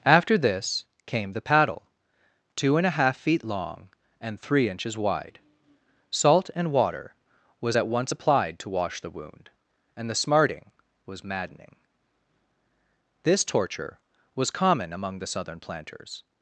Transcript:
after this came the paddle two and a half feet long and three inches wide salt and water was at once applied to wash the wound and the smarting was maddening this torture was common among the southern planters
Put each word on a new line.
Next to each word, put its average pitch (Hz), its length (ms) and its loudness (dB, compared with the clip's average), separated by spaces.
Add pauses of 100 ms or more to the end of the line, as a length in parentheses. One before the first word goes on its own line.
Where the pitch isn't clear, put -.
after 170 320 6
this 107 480 -2 (200)
came 101 280 -6
the - 80 -6
paddle 147 420 2 (720)
two 143 220 2
and 180 100 2
a 180 40 0
half 139 260 2
feet 160 260 0
long 90 460 -8 (300)
and 107 200 -8
three 139 280 2
inches 104 300 -6
wide 98 420 -4 (720)
salt 160 460 4
and 170 160 -4
water 87 440 0 (440)
was 117 180 0
at 110 120 2
once 120 260 -2
applied 113 480 2
to 107 100 -12
wash 90 300 -2
the 87 100 -10
wound 78 400 -14 (460)
and 117 120 -8
the 113 80 -6
smarting 147 540 0 (360)
was 95 180 -14
maddening 95 520 -10 (1500)
this 180 200 4
torture - 560 -4 (360)
was 131 160 -2
common 123 420 2
among 95 240 -6
the 92 80 -8
southern 85 320 -8
planters - 640 -12 (200)